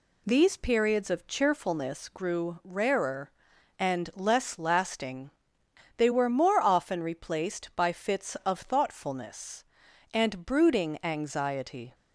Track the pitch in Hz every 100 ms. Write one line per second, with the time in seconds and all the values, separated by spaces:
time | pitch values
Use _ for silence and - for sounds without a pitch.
0 | _ _ - 254 370 - - 226 214 214
1 | 202 175 - - 285 294 - 160 131 143
2 | - - 185 175 170 170 190 185 233 262
3 | 139 135 - _ _ _ _ - 190 175
4 | 170 196 196 247 - - 160 175 185 -
5 | 131 131 135 _ _ _ _ _ - -
6 | 240 240 247 247 349 403 202 180 - 175
7 | 165 165 - 160 180 - - - 175 175
8 | - 196 - - - 185 - 269 269 -
9 | 147 135 110 - - - _ _ _ -
10 | _ 220 226 196 170 269 339 240 160 151
11 | 170 156 147 151 139 139 127 131 120 _
12 | _